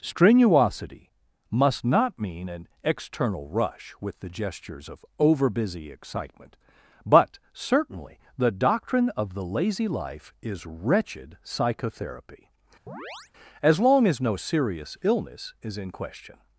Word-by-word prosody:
Strenuosity 210 - +4 0.4
must 130 +2 +2
not 225 - +2
mean 90 -5 -7
an 85 -1 -12 0.2
external 70 - -3
rush - - -4
with - - -8
the 95 - -10
gestures 90 -6 -9
of - - -16
overbusy 115 - +1
excitement, - - -11 0.5
but - - +6 0.2
certainly - - -2 0.2
the 125 -1 +2
doctrine 235 - +1
of 105 - -6
the 95 -2 -6
lazy 195 - -1
life 175 - -8
is 100 -7 -8
wretched 85 - -2
psychotherapy, - - -6 1.1
as 155 +4 +5
long 255 -2 +6
as 150 -7 +1
no 115 -6 0
serious 100 - -3
illness 240 - -2
is 105 - -9
in 95 -3 -8
question. - - -12
120 Hz, 120 wpm, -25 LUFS, -, 1.1 s, but